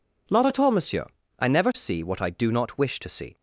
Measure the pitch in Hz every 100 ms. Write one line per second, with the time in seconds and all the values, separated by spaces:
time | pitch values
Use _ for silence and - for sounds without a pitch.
0 | _ _ _ 214 262 262 269 208 - 90
1 | - _ _ _ 127 147 202 - - 85
2 | 82 92 92 87 117 117 120 - 139 -
3 | - - 123 _